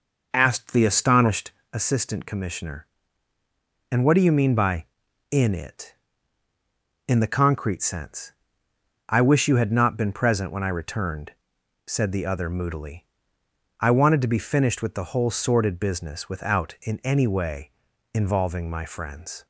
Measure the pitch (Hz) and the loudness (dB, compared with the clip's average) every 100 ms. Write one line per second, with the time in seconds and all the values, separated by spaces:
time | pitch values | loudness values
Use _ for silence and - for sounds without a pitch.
0 | _ _ _ 127 131 120 - 120 110 - | _ _ _ 2 2 0 -2 2 2 2
1 | - 123 117 98 - _ _ 113 - 131 | 4 4 4 0 -8 _ _ -8 -2 -4
2 | - 107 - 104 90 - 82 73 - _ | -4 -8 -6 -6 -6 -8 -10 -10 -16 _
3 | _ _ _ _ _ _ _ _ _ 123 | _ _ _ _ _ _ _ _ _ 2
4 | 131 170 180 151 135 113 98 87 - _ | 4 6 6 4 4 2 2 0 -6 _
5 | _ _ _ 143 120 90 69 - - _ | _ _ _ 2 2 0 -6 -16 -20 _
6 | _ _ _ _ _ _ _ _ _ _ | _ _ _ _ _ _ _ _ _ _
7 | - 120 110 - 143 135 113 90 - 87 | 0 2 2 2 2 2 -2 -4 -6 -8
8 | 67 - - _ _ _ _ _ _ _ | -10 -14 -18 _ _ _ _ _ _ _
9 | - 113 127 143 - 123 110 117 120 107 | -2 2 4 4 4 2 2 2 2 0
10 | 104 - 123 101 92 98 95 87 - 113 | -4 0 0 0 -2 -4 -2 -4 -6 -4
11 | 90 78 73 _ _ _ _ _ - - | -4 -6 -10 _ _ _ _ _ -8 -4
12 | 104 98 90 92 85 90 87 80 73 82 | -2 -2 -2 -4 -2 -2 -4 -6 -10 -14
13 | _ _ _ _ _ _ _ _ 113 123 | _ _ _ _ _ _ _ _ 2 4
14 | 147 156 123 117 - 143 131 - 110 - | 4 4 2 0 0 0 0 0 -6 -6
15 | 90 127 120 - - 120 107 87 101 87 | -4 -2 -2 -2 0 2 2 -2 -4 -4
16 | 80 73 - 92 - 101 80 - - 107 | -8 -12 -10 -8 -2 -2 -2 -10 -8 -6
17 | 131 143 123 95 82 73 76 _ _ _ | -2 0 2 0 -2 -6 -14 _ _ _
18 | _ 113 98 98 92 90 82 82 82 - | _ -2 0 0 -2 -4 -6 -6 -8 -10
19 | 78 71 82 - | -10 -10 -16 -16